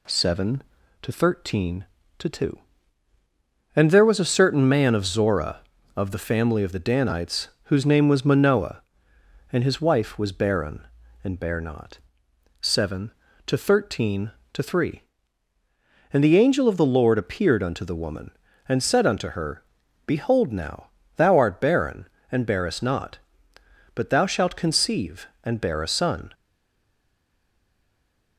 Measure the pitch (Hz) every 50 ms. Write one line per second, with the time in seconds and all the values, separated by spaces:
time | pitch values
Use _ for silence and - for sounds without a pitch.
0 | _ - - - - 92 85 87 95 104 131 139 - _ _ _ _ _ _ _
1 | - - - - 165 175 - - _ - - 107 92 87 87 92 98 _ _ _
2 | _ _ _ _ - 170 - - - - - - _ _ _ _ _ _ _ _
3 | _ _ _ _ _ _ _ _ _ _ _ _ _ _ _ 151 156 156 180 202
4 | 214 226 208 - 175 - - - 190 180 - 143 135 131 139 143 139 127 113 104
5 | 92 92 - 113 107 110 104 87 - - - - _ _ _ _ _ _ _ 95
6 | 101 98 98 101 - - 117 110 117 120 113 107 101 90 90 92 80 113 120 139
7 | 135 101 82 85 87 - - - - - _ _ _ - 156 139 135 143 147 147
8 | 147 143 143 135 127 143 139 139 139 139 135 107 87 - - - _ _ _ _
9 | _ _ _ _ _ _ - - _ _ - 123 120 139 127 - 151 165 156 117
10 | 104 - - - 104 101 95 - 104 101 98 87 76 76 - - - - - -
11 | - - - _ - 98 92 90 90 82 85 82 80 80 76 - - - - -
12 | _ _ _ _ _ _ _ _ _ _ _ _ - - - - 107 92 95 92
13 | 101 113 _ _ _ _ _ _ _ - - 131 - - 202 208 202 - - -
14 | 117 107 98 98 101 110 - _ _ _ - - 139 - - 180 151 92 85 -
15 | _ _ _ _ _ _ _ _ _ _ _ _ _ _ _ _ _ _ _ _
16 | _ _ - 143 143 156 165 190 233 269 262 294 262 233 196 170 160 135 123 127
17 | 123 113 113 107 - - - - 208 180 123 101 95 87 82 - 92 87 87 80
18 | 82 78 78 - - - _ _ _ _ _ _ _ - 131 131 - - - 247
19 | 226 147 107 95 - 87 - 90 78 73 67 - _ _ _ _ _ _ _ _
20 | _ - - - - - 262 262 226 135 110 90 78 71 - - - _ _ _
21 | _ _ _ - 156 190 190 151 123 107 90 - - 143 175 135 82 69 - 95
22 | 92 _ _ _ _ _ - 127 120 107 104 92 90 85 - - 117 123 135 113
23 | - - - - _ _ _ _ _ _ _ - _ _ _ _ _ _ _ -
24 | 113 - - - 180 190 - - 185 175 - - - 165 - - - - 226 160
25 | 98 78 82 - - - _ _ _ 113 120 107 - 90 78 76 80 - - -
26 | 175 170 107 82 - - - _ _ _ _ _ _ _ _ _ _ _ _ _
27 | _ _ _ _ _ _ _ _ _ _ _ _ _ _ _ _ _ _ _ _
28 | _ _ _ _ _ _ _